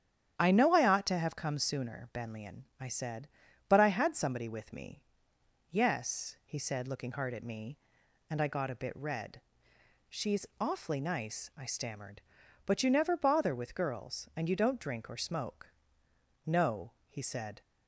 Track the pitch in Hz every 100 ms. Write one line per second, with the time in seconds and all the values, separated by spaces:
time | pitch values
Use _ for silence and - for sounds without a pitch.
0 | _ _ _ - 180 196 294 349 233 196
1 | - 180 165 - 156 147 - 143 120 117
2 | 117 120 117 110 101 98 135 _ 127 -
3 | 123 113 143 _ _ _ _ 196 214 185
4 | 320 - 143 120 113 110 - - 53 -
5 | _ _ _ _ _ _ _ 185 240 131
6 | 117 - - - _ 147 - 131 127 135
7 | 123 123 131 117 117 110 110 147 _ _
8 | _ _ _ 156 151 143 131 123 131 -
9 | 147 123 - - _ _ _ _ _ _
10 | _ - 214 202 - _ 233 370 - 143
11 | 147 160 107 - - - 127 - 120 104
12 | 101 101 _ _ - _ - 196 262 269
13 | 320 349 269 311 226 123 120 - 165 117
14 | - - - - 165 185 226 254 147 117
15 | - 117 - 165 117 _ - _ _ _
16 | _ _ _ _ - 170 151 104 87 _
17 | _ - 127 127 107 104 _ _